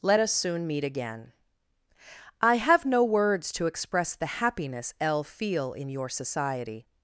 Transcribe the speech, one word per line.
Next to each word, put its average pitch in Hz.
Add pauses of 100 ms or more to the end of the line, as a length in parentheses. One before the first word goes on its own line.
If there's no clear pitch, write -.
Let 202
us 220
soon 170
meet 147
again. 120 (1040)
I 233
have 285
no 247
words 208
to 170
express -
the -
happiness 139
L 151
feel 160
in 139
your 135
society. 123 (180)